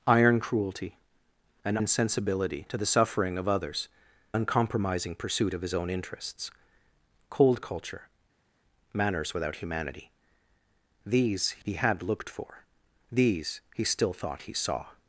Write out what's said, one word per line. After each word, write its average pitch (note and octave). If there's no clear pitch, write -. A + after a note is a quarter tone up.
Iron A#2+
cruelty, G2
an G#2
insensibility G2+
to -
the G#2
suffering G2
of F#2
others, F2
uncompromising G#2
pursuit F#2+
of F2
his F2+
own F2
interests, -
cold C3
culture, -
manners G2
without D#2+
humanity; D#2+
these G#2+
he G#2
had G2+
looked G2+
for, -
these A#2
he A2+
still G2+
thought C#2+
he -
saw. -